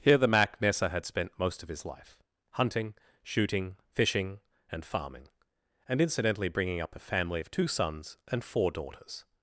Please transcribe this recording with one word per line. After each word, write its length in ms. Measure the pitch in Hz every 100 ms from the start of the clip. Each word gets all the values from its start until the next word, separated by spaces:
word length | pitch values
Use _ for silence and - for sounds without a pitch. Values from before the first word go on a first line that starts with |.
Here 140 | 139 143
the 100 | 123
mac 320 | 110 104 -
Nessa 300 | 104 98 92
had 160 | 87
spent 260 | - - 87 -
most 240 | 92 -
of 80 | 80
his 160 | 80
life, 340 | - - - - _ _ _
hunting, 420 | - 123 117 110 - _ _
shooting, 540 | - - 104 98 92 92 _
fishing, 480 | - 113 104 95 101 _ _ _
and 120 | 82
farming, 440 | - 95 71 65 69 _ _ _ _ _ -
and 140 | 127
incidentally 480 | 165 - 110 101 92
bringing 320 | 90 90 87
up 140 | 80
a 40 | -
family 400 | - 95 85 85
of 140 | 80
two 160 | - 175
sons 500 | - 85 78 - - -
and 160 | 120
four 260 | - 120 92
daughters. 540 | 80 69 - - - _ _